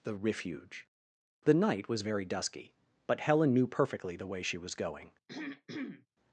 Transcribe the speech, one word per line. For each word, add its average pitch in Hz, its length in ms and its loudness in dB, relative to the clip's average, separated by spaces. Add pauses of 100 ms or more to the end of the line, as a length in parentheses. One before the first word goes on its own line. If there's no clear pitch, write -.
THE 107 120 -6
REFUGE. 98 720 -4 (560)
The 151 100 6
night 156 340 2
was 113 140 -2
very 101 240 -2
dusky, - 480 -6 (320)
but 120 140 0
Helen 151 340 6
knew 127 140 6
perfectly 101 480 0
the 95 100 -8
way 95 160 -6
she 92 160 -4
was 87 160 -8
going. 80 380 -6 (1200)